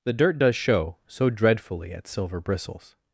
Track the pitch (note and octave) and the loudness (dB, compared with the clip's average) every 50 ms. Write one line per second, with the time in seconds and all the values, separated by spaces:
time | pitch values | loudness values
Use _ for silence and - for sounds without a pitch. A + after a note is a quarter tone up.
0 | _ B2 A#2 A#2 D3+ F#3 F3 C#3+ C#3+ B2 A#2+ - - - A2+ F2+ D#2+ E2 - _ | _ -4 2 2 2 2 4 4 2 2 2 2 0 2 2 2 2 -2 -8 _
1 | _ _ - - C3 B2+ A#2 G#2 A2+ A2 A2+ A2 - - F#2 E2+ D#2+ E2+ F2+ - | _ _ -4 0 0 0 2 4 4 4 4 2 -2 -10 -10 -10 -8 -10 -12 -14
2 | - - - G#2+ F#2+ E2+ F2+ F2 E2+ - G2 F2+ - - - - - - _ _ | -14 -10 -6 -6 -6 -4 -6 -6 -2 -2 -4 -4 -4 -10 -14 -16 -18 -20 _ _
3 | _ _ | _ _